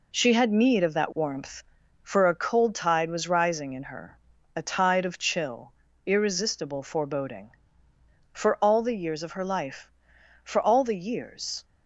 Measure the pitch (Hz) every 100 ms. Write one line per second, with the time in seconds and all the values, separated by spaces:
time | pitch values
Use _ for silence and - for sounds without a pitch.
0 | _ - 240 226 247 208 254 226 175 156
1 | - 156 151 135 - - _ _ _ _
2 | - 196 180 170 - 233 233 214 170 160
3 | 165 170 165 175 175 160 139 131 135 131
4 | 87 - _ _ _ 165 - - 185 185
5 | 180 170 - 180 143 117 120 _ _ _
6 | - 202 208 175 220 - 147 143 135 165
7 | 147 143 135 104 107 _ _ _ _ _
8 | _ _ _ - 214 - 208 220 233 220
9 | 165 156 165 196 185 190 139 - - _
10 | _ _ _ _ - 202 202 247 247 196
11 | 185 214 107 - - - _ _